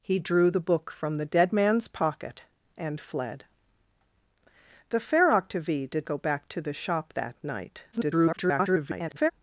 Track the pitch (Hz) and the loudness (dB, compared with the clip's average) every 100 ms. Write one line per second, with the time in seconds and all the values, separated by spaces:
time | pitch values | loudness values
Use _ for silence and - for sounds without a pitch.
0 | - 190 - 175 175 175 170 165 - - | 0 -2 2 4 4 4 2 0 0 -8
1 | 156 151 151 170 180 208 202 226 220 - | -4 -4 0 4 4 4 2 2 -2 -2
2 | 156 - - - - _ _ - 160 151 | -2 -2 -14 -14 -20 _ _ -10 -8 -8
3 | - 147 123 131 - _ _ _ _ _ | -8 -6 -6 -10 -16 _ _ _ _ _
4 | _ _ _ _ _ _ _ - _ 233 | _ _ _ _ _ _ _ -20 _ -4
5 | - 311 359 214 185 180 160 147 135 156 | 0 4 6 4 0 -6 -2 -2 -2 -4
6 | - 147 156 147 _ - 160 - - 180 | -4 -4 -2 -4 _ -8 -8 -8 -4 -4
7 | 202 - 113 - 147 113 92 - - 220 | -4 -8 -8 -10 -10 -8 -10 -16 -10 -4
8 | 151 165 165 - 180 139 190 185 143 180 | 0 2 2 2 0 2 2 0 -2 -6
9 | 165 - 311 _ | -8 0 -2 _